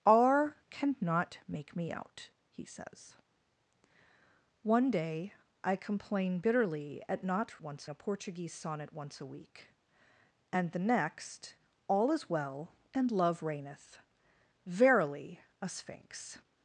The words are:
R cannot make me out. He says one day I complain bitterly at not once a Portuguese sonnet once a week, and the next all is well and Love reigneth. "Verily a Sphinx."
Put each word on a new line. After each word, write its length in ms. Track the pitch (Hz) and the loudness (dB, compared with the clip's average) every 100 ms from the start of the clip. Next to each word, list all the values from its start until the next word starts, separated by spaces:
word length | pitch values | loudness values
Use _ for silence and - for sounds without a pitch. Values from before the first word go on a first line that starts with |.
R 520 | - 226 247 285 294 - _ | 8 8 8 4 2 -4 _
cannot 680 | - 285 262 170 165 - - - | -2 -2 0 0 0 0 -8 -10
make 280 | 165 - | -10 -8
me 160 | 175 165 | -6 -6
out. 380 | - - - - _ _ | -6 -10 -16 -20 _ _
He 160 | - | -16
says 500 | - - - - - - _ _ _ _ _ _ _ _ _ _ _ _ _ _ | -14 -14 -16 -16 -20 -20 _ _ _ _ _ _ _ _ _ _ _ _ _ _
one 280 | 208 226 262 | 2 4 4
day 420 | 196 160 160 196 - _ _ | 2 0 -4 -8 -12 _ _
I 120 | 185 | -2
complain 640 | 190 - 202 - 202 185 180 | -2 -2 -6 -2 0 0 2
bitterly 640 | 220 247 208 151 147 - - | 2 2 2 -2 -6 -10 -6
at 160 | 190 | -4
not 360 | 190 185 233 - | 0 -2 -2 -8
once 280 | 156 143 - | -12 -12 -12
a 60 | |
Portuguese 580 | 143 - 202 - 175 170 | -8 -6 -6 -6 -10 -10
sonnet 400 | - 165 151 147 | -8 -8 -6 -8
once 280 | 160 143 - | -10 -12 -12
a 40 | |
week, 480 | 135 143 160 - - _ _ _ _ _ _ _ _ | -12 -12 -16 -20 -20 _ _ _ _ _ _ _ _
and 180 | 185 175 | 0 0
the 80 | 175 | 0
next 760 | 196 240 156 - - - - - _ _ - | 2 2 2 -4 -16 -16 -18 -20 _ _ 0
all 240 | 196 247 | 2 2
is 180 | 320 - | 0 0
well 440 | 160 139 135 170 _ _ | -2 -2 -8 -12 _ _
and 180 | 262 254 | 0 2
Love 300 | 208 170 165 | 4 2 2
reigneth. 580 | 156 147 143 143 - - _ _ _ _ _ _ - | -4 -6 -8 -16 -20 -20 _ _ _ _ _ _ -10
"Verily 720 | 175 262 240 151 143 143 175 _ _ | 6 8 8 4 -4 -12 -16 _ _
a 80 | 190 | -8
Sphinx." 680 | - - - - - - - _ _ | -8 -12 -16 -16 -16 -16 -18 _ _